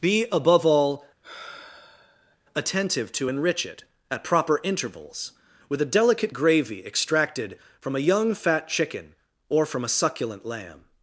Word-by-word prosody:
Be, 210 +7 +3
above 170 0 +5
all, 145 -2 +3 1.5
attentive 190 -1 -1
to 135 -2 -2
enrich 165 +7 0
it, - - -14 0.3
at - - -4
proper 160 -3 +2
intervals, 195 +1 -5 0.4
with 140 +1 -3
a 150 - +2
delicate 220 +3 +3
gravy 145 - +2
extracted 155 -1 0 0.2
from 135 0 -6
a 135 - -1
young 205 +8 +3
fat 160 -6 0
chicken 155 - -3 0.4
or 155 0 +3
from 130 -5 -5
a - - -7
succulent 110 -2 -1
lamb. 95 -11 -10
155 Hz, 135 wpm, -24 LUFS, 135-175 Hz, 1.5 s, above